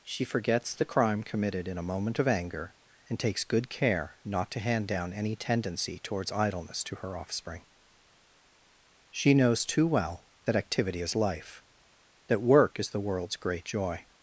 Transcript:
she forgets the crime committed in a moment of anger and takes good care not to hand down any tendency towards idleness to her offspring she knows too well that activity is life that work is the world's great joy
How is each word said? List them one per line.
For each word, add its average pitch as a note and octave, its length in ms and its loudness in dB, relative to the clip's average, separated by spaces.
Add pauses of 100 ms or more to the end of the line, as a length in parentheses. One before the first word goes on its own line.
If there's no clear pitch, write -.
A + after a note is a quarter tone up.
she - 200 -6
forgets A#2 520 0
the - 100 0
crime A2 380 2
committed G2 440 -2
in F#2 100 -4
a F2 60 -4
moment G2 360 -2
of C3+ 80 2
anger F2 480 -2 (340)
and A#2 100 -4
takes - 240 -2
good A#2 260 0
care F2+ 540 -2
not G2 280 -4
to - 80 -6
hand A2 280 -2
down F2+ 260 -4
any G#2+ 220 -4
tendency F#2+ 640 -4
towards F#2+ 320 -6
idleness G2 540 -2
to - 120 -8
her F#2+ 200 -8
offspring - 480 -8 (1400)
she - 240 4
knows B2+ 320 6
too D#3 200 2
well F#2 400 0 (200)
that A2 100 2
activity F#2+ 460 -2
is E2+ 140 -4
life G2 480 -2 (640)
that G#2 140 2
work B2 380 6
is G#2 120 -2
the G#2 100 -2
world's F#2 340 -2
great F2 320 -6
joy F#2 400 -4 (180)